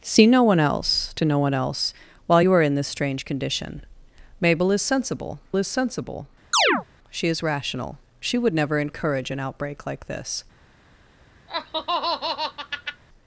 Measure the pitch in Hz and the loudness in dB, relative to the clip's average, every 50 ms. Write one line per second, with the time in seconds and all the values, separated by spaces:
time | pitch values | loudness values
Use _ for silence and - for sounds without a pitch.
0 | - - - - 214 226 254 254 247 220 190 165 151 143 - - - - - - | -8 4 8 8 8 10 8 6 6 6 6 4 4 2 2 0 -2 -2 -2 -2
1 | - - - - 165 151 147 143 143 139 139 131 131 139 143 - - - - - | -4 -6 -4 -2 0 2 2 2 2 0 0 0 -2 -4 -4 -4 -6 -6 -6 -10
2 | - - - - _ - 170 170 175 185 190 175 156 143 143 143 139 - - - | -20 -20 -20 -16 _ 4 4 6 6 6 6 6 6 4 2 0 -2 -4 -4 -4
3 | 147 139 135 135 - - 147 131 135 135 - - - - - - - - - - | -4 -2 -2 -4 -4 -6 -4 -4 -2 -4 -4 -4 -6 -8 -12 -14 -14 -18 -20 -20
4 | - - _ - - - - - 180 170 165 160 180 190 202 202 - - 269 269 | -20 -20 _ -20 -20 -20 -6 0 2 2 4 4 2 2 2 0 0 0 0 0
5 | - - 151 - - - - 147 - _ - 190 196 - - 262 262 240 - - | 0 -2 -6 -6 -8 -10 -10 -12 -10 _ -2 -2 -2 -2 -2 -2 -2 -2 -4 -8
6 | 123 - - - 135 - _ _ _ _ - 960 740 494 330 - - _ - _ | -8 -8 -10 -12 -12 -14 _ _ _ _ -2 0 2 2 2 0 -2 _ -20 _
7 | _ - - - - 170 165 - 165 160 147 143 - - - 127 123 143 143 - | _ -14 -8 -2 -2 -2 -2 0 -2 -2 -2 -2 -4 -6 -6 -6 -8 -8 -10 -14
8 | _ _ _ _ - - - 247 240 226 165 156 151 139 151 147 147 147 - - | _ _ _ _ -6 -2 -2 2 2 2 2 2 0 2 0 -2 -2 -4 -6 -4
9 | - 156 143 135 127 - 135 139 135 135 - _ 147 143 147 - - 143 139 - | -4 -2 -2 -2 -4 -6 -8 -6 -6 -8 -8 _ -8 -10 -10 -10 -10 -10 -10 -10
10 | - - 143 - 120 - - - - - _ _ - _ _ _ _ _ - _ | -10 -10 -10 -10 -8 -8 -10 -10 -10 -14 _ _ -20 _ _ _ _ _ -20 _
11 | - _ _ _ _ _ _ - _ - - 330 262 - - 320 320 - 349 302 | -20 _ _ _ _ _ _ -20 _ -10 -10 -10 -10 -6 -8 -8 -4 -2 -2 -2
12 | - 339 320 247 262 330 285 254 311 285 - - 269 - 294 269 - 294 277 _ | 0 -2 -4 -4 -4 -6 -6 -6 -6 -8 -8 -12 -12 -10 -12 -10 -10 -14 -14 _
13 | - _ - - _ | -20 _ -20 -20 _